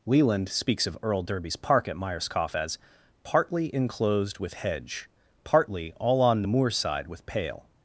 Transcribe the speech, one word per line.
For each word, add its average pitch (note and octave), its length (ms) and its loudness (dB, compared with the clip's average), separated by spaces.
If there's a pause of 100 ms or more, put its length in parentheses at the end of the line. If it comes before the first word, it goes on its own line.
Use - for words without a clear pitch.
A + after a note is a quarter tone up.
Leland A2 440 4
speaks - 380 -2
of E2+ 160 -8
Earl G2+ 200 0
Derby's E2+ 360 -4
park - 300 2
at D#2+ 80 -6
Myerscough F2 600 -4
as" D#2+ 240 -4 (460)
partly E3 500 -2
enclosed G#2 640 0
with F2+ 160 -6
hedge, C#2+ 560 -6 (340)
partly F#2 500 2
all B2+ 280 2
on A2+ 220 4
the G2 40 0
moor B2 240 2
side D2 380 -4
with E2+ 180 -12
pale." D#2+ 420 -6 (160)